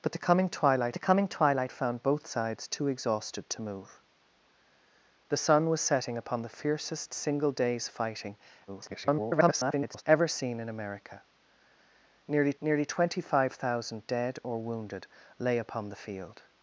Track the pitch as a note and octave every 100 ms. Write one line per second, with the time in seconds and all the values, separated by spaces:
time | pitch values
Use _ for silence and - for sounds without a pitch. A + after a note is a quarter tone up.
0 | - - - F3+ F#3 - D3 C3 A#2+ -
1 | - F#3+ G3 - D3+ C3+ B2+ - B2+ A#2+
2 | C#3 D3 - B2 A2+ A2+ - - C#3+ B2+
3 | B2 G#2+ - - - - G#2+ G2 F#2+ -
4 | _ _ _ _ _ _ _ _ _ _
5 | _ _ _ C#3+ - D3+ D#3+ D#3+ - C3+
6 | B2 A#2 - A#2+ A#2 - D3 D3+ - D#3
7 | - - - C#3+ D3 C3 B2 A#2+ - -
8 | A2+ A2 G#2 G#2+ - - - G2 - -
9 | - D3+ A2+ - E3+ - D#3+ C#3+ C#3+ -
10 | - D#3 E3 - B2+ A#2 A2+ A2 G#2 G2+
11 | - G2+ _ _ _ _ _ _ _ _
12 | _ _ - D3 C#3+ C#3 D#3 D3 D3 -
13 | F3 - - C#3+ C3 - B2+ A#2+ A2 A2+
14 | - A#2+ A#2+ B2+ C3 A#2 A2+ A#2 G#2+ G2
15 | - - - - A#2+ A#2+ G#2+ A#2 G#2 G2
16 | - F#2+ F2+ - - _